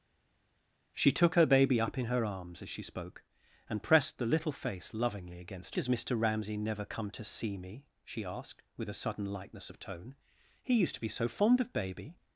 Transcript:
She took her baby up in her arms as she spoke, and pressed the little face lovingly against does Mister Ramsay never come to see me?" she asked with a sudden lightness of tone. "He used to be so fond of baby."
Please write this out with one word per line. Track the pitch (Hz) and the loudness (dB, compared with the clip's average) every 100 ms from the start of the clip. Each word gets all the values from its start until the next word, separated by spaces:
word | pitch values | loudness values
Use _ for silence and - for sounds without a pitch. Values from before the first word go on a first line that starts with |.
| _ _ _ _ _ _ _ _ _ - | _ _ _ _ _ _ _ _ _ 2
She | 143 | 2
took | 127 175 | 6 4
her | 170 | 6
baby | 143 135 135 120 | 6 6 6 4
up | 110 - | 2 -2
in | |
her | 117 123 | 0 0
arms | 110 95 87 85 | 0 -2 -8 -10
as | 95 | -8
she | - | -8
spoke, | 101 95 87 - _ _ _ _ _ | -6 -6 -8 -12 _ _ _ _ _
and | 110 | -6
pressed | - 160 - - | 4 4 4 -2
the | |
little | 117 156 160 | 0 2 0
face | - 127 92 - | -4 -6 -6 -8
lovingly | 110 120 101 87 87 | -2 -2 -2 -10 -10
against | 87 92 - | -10 -10 -4
does | - 120 | -4 0
Mister | 120 - 117 | -2 0 2
Ramsay | 110 110 104 104 | 2 2 -2 -2
never | 107 104 101 | 0 -2 -4
come | - 104 | -4 -4
to | - | -6
see | 107 - 110 98 | -6 -4 -4 -4
me?" | 92 117 _ _ - | -8 -12 _ _ -10
she | - | -6
asked | 98 101 - - _ - | -4 -6 -8 -12 _ -8
with | 104 | -6
a | 101 | -2
sudden | 120 104 101 | -4 -2 -2
lightness | 98 95 95 - | -4 -6 -12 -12
of | - | -10
tone. | - 87 107 - _ _ _ _ | -8 -8 -10 -16 _ _ _ _
"He | - 240 | 0 4
used | 160 | 4
to | - | 0
be | 113 | -4
so | - 120 | 0 -2
fond | - 214 247 | 2 4 6
of | 240 | 4
baby." | 117 95 87 107 - _ | -2 -2 -4 -10 -12 _